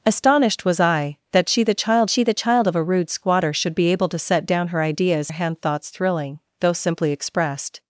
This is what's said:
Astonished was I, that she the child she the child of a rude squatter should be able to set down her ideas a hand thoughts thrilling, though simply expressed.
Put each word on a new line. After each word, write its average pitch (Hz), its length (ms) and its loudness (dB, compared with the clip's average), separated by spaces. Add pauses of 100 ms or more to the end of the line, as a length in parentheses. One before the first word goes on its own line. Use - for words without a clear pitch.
Astonished 262 600 2
was 175 140 0
I, 156 380 0 (140)
that 180 160 2
she - 160 0
the 214 100 2
child 226 360 2
she 247 160 0
the 226 100 2
child 233 360 2
of 170 80 0
a 165 60 0
rude 180 280 0
squatter 180 440 0
should 165 220 -4
be 175 160 2
able 185 160 0
to 170 100 -6
set 165 280 0
down 175 220 0
her 170 140 -2
ideas 156 500 0
a - 60 -8
hand 165 280 -4
thoughts 147 300 -4
thrilling, 156 480 -4 (220)
though 175 120 2
simply 165 380 -2
expressed. - 680 -4 (100)